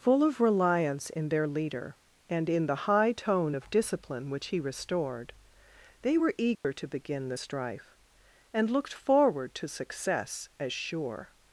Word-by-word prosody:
Full 260 +4 +6
of 295 -6 +3
reliance 175 - +3
in 155 -2 -4
their 155 -1 +2
leader, 150 -3 -4 0.3
and 170 -1 -1
in 165 -1 +2
the 140 +6 -2
high 210 +3 +6
tone 185 -10 +1
of 135 -1 -6
discipline 170 - -1
which 140 0 -5
he 185 -3 -1
restored, 135 -3 -4 0.7
they 270 +7 +4
were 330 0 +4
eager 230 -10 0
to - - -8
begin 140 -1 -6
the 125 0 -4
strife 130 -2 -7 0.6
and 220 0 +2
looked 280 +1 0
forward 270 - +4
to - - -6
success - - -3
as - - -4
sure. - - -5
165 Hz, 155 wpm, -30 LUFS, 140-220 Hz, 0.7 s, Full